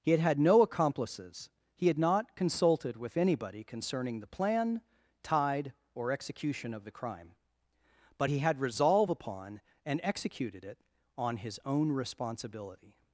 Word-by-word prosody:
He 160 - +2
had 165 - +6
had 160 -3 +3
no 185 +10 +9
accomplices: 125 - -1 0.3
he 180 - +3
had 160 -3 +3
not 190 +9 +2
consulted 165 - +2
with 120 +7 -7
anybody 115 - 0
concerning 120 0 -5
the 105 - -14
plan, 225 - 0 0.4
tide, 145 -3 0 0.2
or 120 +1 -3
execution 140 -4 -5
of 105 -2 -12
the 110 - -14
crime, 85 -9 -10 0.8
but 140 0 +1
he 140 0 0
had 160 -1 +2
resolve 150 - +4
upon 100 - -7 0.2
and 150 +2 -2
executed 130 - -4
it - - -14 0.4
on 120 -1 -2
his 110 -3 -9
own 150 +3 +1
responsibility. 115 -4 -7
140 Hz, 145 wpm, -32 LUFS, 115-165 Hz, 0.8 s, no